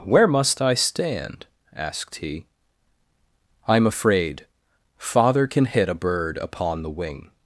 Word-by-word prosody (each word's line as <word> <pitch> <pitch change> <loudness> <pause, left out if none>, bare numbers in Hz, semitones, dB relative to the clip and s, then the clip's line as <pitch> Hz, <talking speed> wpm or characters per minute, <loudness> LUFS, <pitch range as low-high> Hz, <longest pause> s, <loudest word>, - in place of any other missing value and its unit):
"Where 230 - +6
must 140 -3 +2
I 130 -1 +3
stand?" 125 - -2 0.3
asked - - -7
he. - - -9 1.2
"I'm 110 0 +5
afraid. 95 -8 0 0.5
Father 130 +4 +3
can 140 0 +2
hit 110 -6 +1
a 90 - -2
bird 85 -2 -3
upon 80 -1 -5
the 80 - -8
wing." 75 -3 -10
110 Hz, 130 wpm, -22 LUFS, 85-130 Hz, 1.2 s, Where